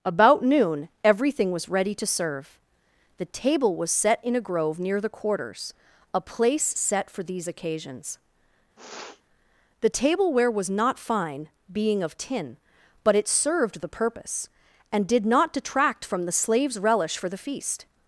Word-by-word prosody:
About 210 - +7
noon 215 - +2
everything 215 -1 +3
was 170 -1 -5
ready 190 +2 0
to 220 +1 -6
serve. 160 -7 -2 0.6
The - - -5
table 270 - +1
was 170 0 -2
set 220 +2 +4
in 245 0 -1
a 250 - +1
grove 170 -5 -3
near 195 +3 -1
the 220 +1 -3
quarters, 210 -1 -5 0.4
a - - -1
place 245 +6 +1
set 200 -1 +1
for 200 - -8
these 180 -1 -8
occasions. 160 -7 -8 1.6
The 225 - +4
tableware 280 - +2
was 200 -4 -3
not 225 +7 +1
fine, 155 - -4 0.2
being 210 0 0
of 160 -1 -6
tin, 260 -2 -7 0.5
but 215 -2 +5
it 210 - +2
served 290 - +2
the 175 - -7
purpose, 225 +4 -4 0.4
and 210 -3 0
did 240 +1 +2
not 305 +8 +4
detract 275 -1 0
from 190 -4 -3
the 175 - -5
slaves' 235 - +2
relish 210 -5 +1
for 185 - -5
the 195 +2 -9
feast. 280 +6 -6
210 Hz, 155 wpm, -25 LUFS, 180-245 Hz, 1.6 s, About